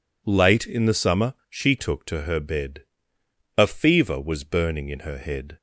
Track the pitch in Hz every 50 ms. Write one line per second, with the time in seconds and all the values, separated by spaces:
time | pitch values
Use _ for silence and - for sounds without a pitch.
0 | _ _ _ _ _ 110 101 92 90 95 104 117 - - - 117 110 110 107 -
1 | - 95 87 95 113 127 - _ _ _ - - - 139 135 - - - 73 73
2 | _ - 85 78 71 85 85 78 73 76 80 73 69 67 69 - _ _ _ _
3 | _ _ _ _ _ _ _ _ _ _ _ - 104 - - - - 156 170 175
4 | 135 - 76 67 71 78 80 73 69 _ - 87 82 82 78 76 71 71 71 69
5 | - 76 71 65 - 80 71 67 69 71 - _